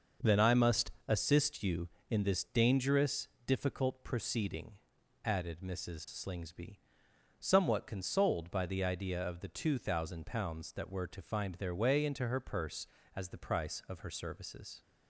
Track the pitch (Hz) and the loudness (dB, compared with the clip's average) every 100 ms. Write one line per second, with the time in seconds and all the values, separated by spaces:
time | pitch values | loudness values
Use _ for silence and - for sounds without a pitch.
0 | _ _ 110 104 113 123 120 117 - - | _ _ 4 6 8 6 6 4 -2 -8
1 | - 113 - 147 - - 98 85 85 _ | -2 0 4 4 4 -2 -2 -2 -4 _
2 | _ 104 98 92 - 117 120 135 131 143 | _ 0 2 0 -2 2 4 4 4 2
3 | 143 - - _ - 131 139 - 131 - | 2 -2 -8 _ 0 2 0 0 -2 -2
4 | - 120 - 117 101 82 82 98 _ _ | -4 -4 -2 -2 -2 -4 -8 -18 _ _
5 | _ _ 113 98 85 82 92 87 - 80 | _ _ -2 0 -2 -6 -6 -6 -6 -8
6 | - - - 87 82 - - 101 _ _ | -10 -10 -6 -6 -8 -10 -12 -14 _ _
7 | _ _ _ _ - 196 165 104 - 101 | _ _ _ _ 4 4 6 2 0 -6
8 | - - 196 90 85 98 90 95 92 90 | -2 2 4 2 -2 -2 0 0 0 0
9 | 95 90 90 87 92 - 156 135 - 85 | -2 -2 -2 -4 -8 -2 0 0 0 -2
10 | 82 87 78 117 92 80 80 - 85 95 | -2 -6 -6 -4 -2 -4 -8 -8 -6 -4
11 | 90 - - 107 101 87 92 87 120 147 | -4 -8 -4 -2 -2 -2 -4 0 2 2
12 | 147 135 120 131 - 98 78 - - _ | 0 -2 -2 -2 -2 -4 -2 -6 -14 _
13 | _ - 90 90 - 92 78 - - 95 | _ -8 -8 -10 -2 -2 -2 -8 -8 -8
14 | 87 - 85 82 - - - - _ _ | -8 -6 -8 -8 -12 -14 -16 -18 _ _